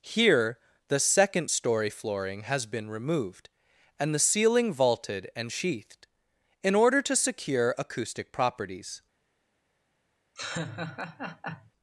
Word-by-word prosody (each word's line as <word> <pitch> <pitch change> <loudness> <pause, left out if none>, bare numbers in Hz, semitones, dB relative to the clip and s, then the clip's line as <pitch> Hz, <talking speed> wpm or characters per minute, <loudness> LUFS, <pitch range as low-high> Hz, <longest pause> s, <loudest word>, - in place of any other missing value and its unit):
Here 125 - +3 0.3
the 140 - 0
second 185 +2 +4
story 110 -2 +1
flooring 100 -1 -7
has 135 0 -2
been 110 0 -8
removed, 110 - -5 0.5
and 150 +2 -1
the - - -1
ceiling 225 +6 +4
vaulted 120 - 0
and 115 0 -7
sheathed, 170 - -6 0.6
in 195 0 +2
order 245 +7 +6
to 275 -1 -1
secure 140 - +1
acoustic 120 -6 -7
properties. 100 -7 -4
135 Hz, 100 wpm, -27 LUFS, -, 0.6 s, order